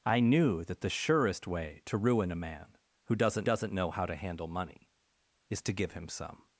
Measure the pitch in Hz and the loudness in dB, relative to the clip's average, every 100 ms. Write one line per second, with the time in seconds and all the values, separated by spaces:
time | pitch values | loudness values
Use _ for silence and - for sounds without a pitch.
0 | 107 120 117 151 151 82 85 87 - - | 2 4 6 6 4 2 -4 -4 -4 -2
1 | - 156 113 90 - 87 80 - - 110 | 2 4 4 0 -4 -4 -4 -10 -4 0
2 | 113 117 90 85 82 78 - _ _ _ | 4 2 2 -4 -6 -10 -16 _ _ _
3 | - 113 110 107 101 113 110 95 87 87 | -4 2 2 2 0 0 -2 -2 -2 -2
4 | 90 85 95 82 82 87 92 - _ _ | -4 -4 -6 -6 -6 -6 -6 -10 _ _
5 | _ _ _ _ _ 101 - 95 90 - | _ _ _ _ _ -6 -4 -2 -4 -4
6 | 82 - 76 73 _ | -12 -10 -10 -12 _